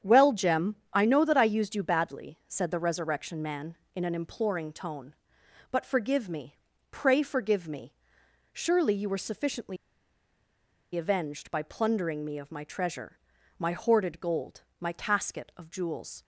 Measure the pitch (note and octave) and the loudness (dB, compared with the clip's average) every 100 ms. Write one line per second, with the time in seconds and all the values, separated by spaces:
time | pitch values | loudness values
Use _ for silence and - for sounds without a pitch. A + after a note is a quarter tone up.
0 | G3 B3 C#4+ G#3+ F#3 D#3+ F#3 G#3 _ G3+ | 8 8 8 4 2 2 0 -4 _ 2
1 | G#3+ C#4 D#4 C#4+ A3+ G#3+ G#3 G#3 F3 E3 | 4 4 4 4 4 2 -2 -2 0 0
2 | E3 C#3+ D3 D#3+ _ - F3 E3+ E3+ E3+ | 0 -6 -14 -18 _ -4 -2 0 -2 -2
3 | D#3+ D3 - D#3+ D#3 D3 D#3 E3+ _ F#3+ | -4 -4 -6 -6 -6 -6 -8 -12 _ -6
4 | F3 E3+ E3+ - G#3+ F3+ D#3 - F3 D3 | -4 -4 -6 -4 -2 -2 -6 -8 -8 -8
5 | C3 _ _ _ _ - _ C4 - B3+ | -12 _ _ _ _ -20 _ -4 0 -2
6 | G#3+ C#4 G3+ D#3+ B2 _ _ _ _ - | 2 0 0 -8 -10 _ _ _ _ 0
7 | C#4 C4+ C#4+ C4 G3+ G#3 E3 D3 B2 _ | 4 4 2 -2 0 0 0 -10 -12 _
8 | _ _ _ _ _ - - F4+ C#4 G3+ | _ _ _ _ _ -6 2 4 4 2
9 | G#3 F#3+ - G#3+ C#4+ - - F#3 _ _ | -2 -4 -4 -4 -2 -4 -8 -12 _ _
10 | _ _ _ _ _ _ _ _ _ E3+ | _ _ _ _ _ _ _ _ _ -4
11 | E3 G3 D3+ D3 - D#3 D#3 - A3 A3+ | 2 0 0 -8 -6 -6 -6 0 2 2
12 | E3+ D3+ D3+ D3 C#3+ D3+ D3+ - F3+ C3 | 0 -2 -4 -6 -8 -10 -8 -2 -2 -2
13 | G2+ _ _ _ _ _ E3+ F3 - A3 | -12 _ _ _ _ _ -4 -2 4 4
14 | F#3 D#3 F3 D#3+ B2+ - _ _ F3 F3 | 4 -4 -2 -2 -4 -16 _ _ -6 -6
15 | - G3+ - D#3+ - - E3 F#3 F3 C#3 | 0 0 0 -10 -12 -16 -14 -6 -4 -4
16 | E2+ - | -8 -16